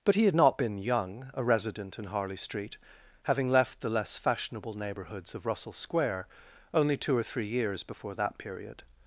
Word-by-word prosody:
But 200 -2 +6
he 220 +2 +5
had 190 -5 +5
not 150 -5 +7
been 105 -4 0
young 120 +3 -1
a 130 - -2
resident 110 -4 +1
in 105 - -7
Harley 100 -1 -3
Street, 100 +2 -5 0.5
having 135 -2 +2
left 130 -1 +5
the - - -2
less 110 -2 0
fashionable 110 - -2
neighbourhoods 100 -3 -7
of - - -9
Russell - - -3
Square 130 - -1 0.4
only 150 -3 +4
two 135 -1 +1
or 115 - +2
three 115 -1 -3
years 105 -5 0
before - - -9
that - - -2
period. - - -10
115 Hz, 185 wpm, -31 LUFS, 100-130 Hz, 0.5 s, not